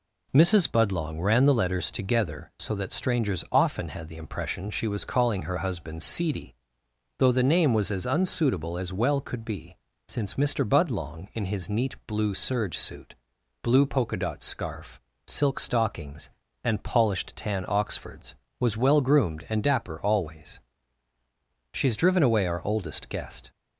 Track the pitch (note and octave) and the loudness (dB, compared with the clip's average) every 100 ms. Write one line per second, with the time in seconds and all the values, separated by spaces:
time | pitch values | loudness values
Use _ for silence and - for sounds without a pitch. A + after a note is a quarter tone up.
0 | _ _ _ C3+ E3+ G#3+ - A#2 A2 F#2 | _ _ _ 6 6 6 4 2 2 0
1 | D#2 D#2 F#2 A#2 C#3 B2 F#2 F#2 - - | -2 -2 2 4 4 4 2 0 -2 -6
2 | F#2+ A#2 F2 D2 - - - G#2 F#2+ - | 0 0 0 -6 -14 -12 -4 -4 -4 -2
3 | C3 B2 G#2 F#2 - C3 D#3 - F2 E2+ | 0 0 0 -2 2 2 2 -2 -6 -6
4 | D#2+ D#2+ D#2+ - E2+ - G2 - A2 G2+ | -8 -10 -8 -6 -6 -4 -6 -2 -2 -2
5 | - B2+ A#2+ G2+ E2 F2 F#2 F2+ - E2 | -2 0 0 0 -2 -2 -2 -4 -6 -6
6 | - - E3+ A#2+ C#2+ _ _ _ _ _ | -4 -2 -2 -2 -8 _ _ _ _ _
7 | _ _ C3 B2 B2+ F3 D#3 A2 G2 G2 | _ _ 2 4 4 4 4 2 2 -2
8 | G#2 D3 F#3 - D3 F2+ E2 F2 F2 F#2+ | 0 0 0 2 2 2 -2 -4 -4 0
9 | B2 C#3+ - A#2 A2+ F#2+ - - _ _ | 0 0 -2 -6 -4 -6 -8 -20 _ _
10 | - - G2+ - C#3+ - A2 C#3 E3+ G2+ | -8 -4 -2 0 0 0 2 2 2 -2
11 | D2+ D#2 F#2 A2+ F#2+ G2+ F2 G#2 C3 - | -4 -8 -8 -4 -2 -2 -2 -2 -2 -6
12 | - G#2+ G#2+ F#2+ - B2+ G2+ - - - | -4 0 0 0 -2 0 -2 -2 -6 -6
13 | - - _ _ _ _ A#2 B2+ C#3 C3+ | -14 -20 _ _ _ _ 2 4 4 0
14 | A#2+ F#2+ F2+ C#2+ - - F2 D2+ E2+ - | 0 -2 -2 -4 -8 -4 -6 -6 -14 -20
15 | _ _ - - C#3+ - - A#2 A2+ - | _ _ -4 2 2 0 0 2 0 -2
16 | D2 D2+ - _ _ _ B2 A2 - B2 | -10 -10 -14 _ _ _ -2 -2 2 2
17 | A2+ F#2 - - G#2+ G2 F#2+ G2+ G#2 - | 2 0 -6 -8 -4 -4 0 0 0 -6
18 | - - - - _ _ B2 G#2+ C3 D3+ | -10 -14 -16 -20 _ _ 0 2 4 4
19 | B2+ D3 F#2 D#2 - A2 B2+ C3 - D#2+ | 4 4 2 -4 -2 0 2 0 -2 -4
20 | G2+ G#2+ D#2+ D#2+ - - _ _ _ _ | 0 0 0 -10 -10 -12 _ _ _ _
21 | _ _ _ _ _ _ _ - C3+ A2+ | _ _ _ _ _ _ _ -2 -2 2
22 | F3 F3+ C3+ A2 F#2 F2 - G#2+ F2 - | 2 4 2 2 0 -2 -2 -2 -2 -8
23 | - F#2 - - - _ _ | -6 -8 -6 -10 -12 _ _